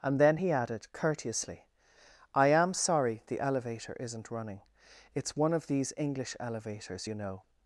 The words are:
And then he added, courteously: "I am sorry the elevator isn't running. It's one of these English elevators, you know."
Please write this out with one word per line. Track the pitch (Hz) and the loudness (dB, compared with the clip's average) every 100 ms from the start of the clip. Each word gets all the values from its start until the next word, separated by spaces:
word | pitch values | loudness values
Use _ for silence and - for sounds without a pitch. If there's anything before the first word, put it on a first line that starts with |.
And | 139 139 | 0 6
then | 147 156 | 6 6
he | 185 | 2
added, | 143 120 113 - | 0 0 -6 -10
courteously: | - 160 147 123 110 - 87 _ _ _ _ - - _ | -2 -2 0 -4 -6 -8 -12 _ _ _ _ -20 -20 _
"I | 139 139 | 4 6
am | 156 180 | 6 4
sorry | 185 - 160 123 110 - | 2 2 4 2 -2 -6
the | 120 | -2
elevator | 139 135 120 113 - - | 0 -2 -4 -10 -10 -10
isn't | 120 117 107 | -8 -10 -8
running. | 117 110 98 _ _ - - - | -8 -8 -12 _ _ -20 -20 -8
It's | 139 - - | -6 -6 0
one | 156 | 2
of | 165 - | 2 0
these | 139 131 - | -2 -2 -4
English | 147 135 123 - | -4 -4 -6 -8
elevators, | 120 113 110 104 - 95 | -6 -6 -8 -10 -10 -8
you | - | -6
know." | 107 101 95 _ _ | -6 -6 -8 _ _